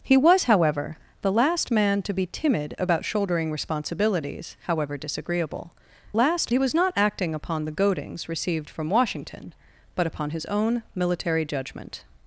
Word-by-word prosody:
He 265 - +6
was, 345 +7 +7
however, 160 -8 +3 0.2
the 195 - +1
last 270 - +2
man 205 -3 +3
to 200 - -3
be 190 0 0
timid 185 - -1
about 175 -3 +1
shouldering 175 -6 0
responsibilities, 160 +2 -2
however 150 -4 -2
disagreeable, 165 +3 -4 0.4
last 260 +6 +2
he 255 - +5
was 265 -1 +1
not 360 +2 +3
acting 200 -5 +1
upon 155 0 -4
the 155 - -4
goadings 190 -1 -1
received 165 -1 -2
from 155 -1 -6
"Washington, 235 +5 -1 0.4
but 175 -2 +1
upon 150 -2 -4
his 165 0 -5
own 220 +3 0
military 175 -3 0
judgment. 140 -3 -7
180 Hz, 150 wpm, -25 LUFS, 155-215 Hz, 0.4 s, was